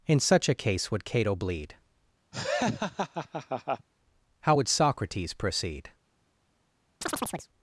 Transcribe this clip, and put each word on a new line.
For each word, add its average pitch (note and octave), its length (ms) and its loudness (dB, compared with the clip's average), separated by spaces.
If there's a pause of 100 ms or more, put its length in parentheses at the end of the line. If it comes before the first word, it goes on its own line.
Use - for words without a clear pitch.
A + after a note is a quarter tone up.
In D3+ 120 6
such - 300 6
a C3+ 60 4
case - 380 0
would G#2+ 140 -2
Cato G#2 300 0
bleed? F2+ 400 -6 (2750)
how D3+ 140 4
would C#3 120 2
Socrates G#2 680 0
proceed? E2+ 560 -4 (1700)